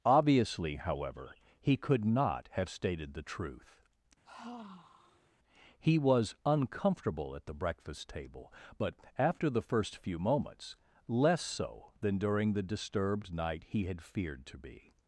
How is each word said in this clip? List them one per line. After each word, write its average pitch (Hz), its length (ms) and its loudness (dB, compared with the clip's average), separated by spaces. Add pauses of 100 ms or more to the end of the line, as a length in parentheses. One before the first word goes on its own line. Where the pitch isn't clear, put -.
Obviously, 117 720 6
however, 67 580 -6 (240)
he 139 180 2
could 123 280 0
not 110 460 2
have 95 180 -2
stated 78 460 -4
the 78 80 -8
truth. - 580 -10 (2000)
He 160 220 4
was 127 460 4
uncomfortable 120 920 0
at 73 100 -14
the - 80 -10
breakfast 80 540 -6
table, - 460 -14 (240)
but, - 180 -2 (220)
after 156 320 0
the 117 140 0
first - 340 -2
few 90 200 -6
moments, - 600 -2 (320)
less 143 320 2
so - 600 -8
than 98 180 0
during 104 340 2
the 101 100 0
disturbed 101 720 -2
night 82 320 -4
he 104 200 -2
had 87 160 -4
feared 73 440 -6
to - 120 -16
be. 64 360 -18 (160)